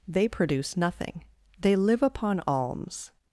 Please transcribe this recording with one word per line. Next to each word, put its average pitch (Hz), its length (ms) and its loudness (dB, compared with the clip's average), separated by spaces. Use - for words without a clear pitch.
They 185 200 2
produce 151 480 0
nothing. 175 480 -4
They 196 160 4
live 208 260 2
upon 202 460 0
alms. - 640 -4